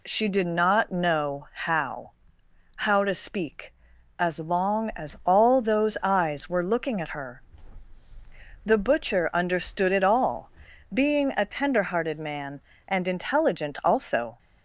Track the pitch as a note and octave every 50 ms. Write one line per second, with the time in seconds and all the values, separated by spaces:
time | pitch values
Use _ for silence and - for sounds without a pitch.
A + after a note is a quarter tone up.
0 | _ - - - A3 G#3 F#3 G3+ F3+ F3 E3+ F3 F3 F3+ G3+ A3 - - F#3+ F3
1 | F3 F3 E3 D3+ D3 C#3+ C#3 C#3+ C#3+ - - - - E3+ E3 D#3 C#3+ B2 A2+ A#2+
2 | A2 - _ _ _ - _ _ _ _ _ - _ _ _ - - G#3+ G3+ G3+
3 | G3+ G3+ F3+ - - - - G#3 E3+ C3+ - - - - _ _ - - - -
4 | _ _ _ - F3+ E3+ D#3+ - D#3+ D#3+ F3 F3 F#3 G3+ G#3 A3 A3 A3 - -
5 | D#3 C#3+ - - - F3 F#3 G3+ A3+ A#3+ C4 C4 A3 A3 G#3+ G#3+ G#3+ G#3+ G3+ -
6 | - F#3+ G3 F#3+ E3+ D#3 D3 C#3 - - F3 F3+ E3+ F#3 A3+ A#3+ - C#4+ A#3 F#3+
7 | D#3+ - - D3+ C3+ B2+ B2 - - - - - - - - - - - - -
8 | - - - - - - - - - - - - - G#3 A3 G#3+ F#3+ A#3 D4 D#4+
9 | - - A3 F#3 E3 - - E3+ F3+ F3 F#3 F3+ - - - - G3 F#3 F#3+ G3
10 | F#3 F#3+ A3 B3+ B3 D3 A#2+ - - - - - - - - - - - F#3+ A#3
11 | C#4 D4 D4 D4 C#4 C4+ - - G#3 - - - C#4 C#4+ C4 A3 F#3 - F3+ E3+
12 | D#3+ D#3+ D3+ D3+ D#3 D3+ D3 C#3+ C#3 C#3 C#3+ D3 _ _ - _ _ - F#3+ F#3
13 | F3+ F#3 F#3 F3 - - C4 D4 D#4+ C4 F#3 - D#3 D3 C#3+ - - E3 G3+ C4
14 | - - - A#2 A#2+ A2+ A2+ _ _ _ _ _